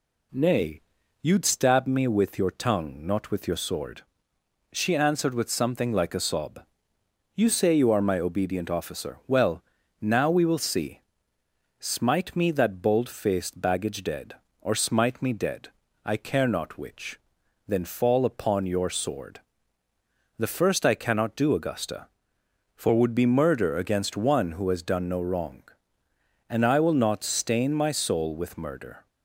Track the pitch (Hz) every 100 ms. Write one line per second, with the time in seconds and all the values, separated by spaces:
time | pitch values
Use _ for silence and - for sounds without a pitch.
0 | _ _ _ 131 165 135 80 78 _ _
1 | _ _ 147 190 - - 131 127 131 131
2 | 127 101 95 - 92 - 123 98 78 69
3 | 80 104 - 104 - 85 - 82 65 58
4 | _ _ _ _ _ _ _ - - 156
5 | 147 147 143 123 113 - 120 120 123 104
6 | 85 92 - 82 73 - - _ _ _
7 | _ _ _ - 226 - 180 160 123 107
8 | 101 92 87 90 92 92 85 85 - -
9 | 76 67 - 131 104 80 _ _ _ _
10 | 107 117 151 180 170 165 - 95 71 -
11 | _ _ _ _ _ _ _ _ - -
12 | 120 156 185 175 170 147 113 95 107 107
13 | 123 - 107 92 - - 92 92 107 104
14 | 92 73 62 - _ _ 95 110 - 113
15 | 120 - 131 107 82 58 - _ _ _
16 | 101 107 - 139 127 92 76 - 67 -
17 | - - _ _ _ _ - 98 85 -
18 | 120 127 123 - - 98 95 90 90 -
19 | - 69 53 50 _ _ _ _ _ _
20 | _ _ _ - 110 - 180 185 143 107
21 | - 107 110 - 147 95 76 - - -
22 | - _ _ _ _ _ _ _ 147 117
23 | 120 117 123 127 160 139 90 76 92 104
24 | 98 101 117 143 87 85 95 90 - 92
25 | 90 90 90 90 78 65 - _ _ _
26 | _ _ _ _ _ 117 117 143 165 151
27 | 110 104 - - - 113 131 151 151 143
28 | - 85 80 78 87 - 78 65 60 60
29 | _ _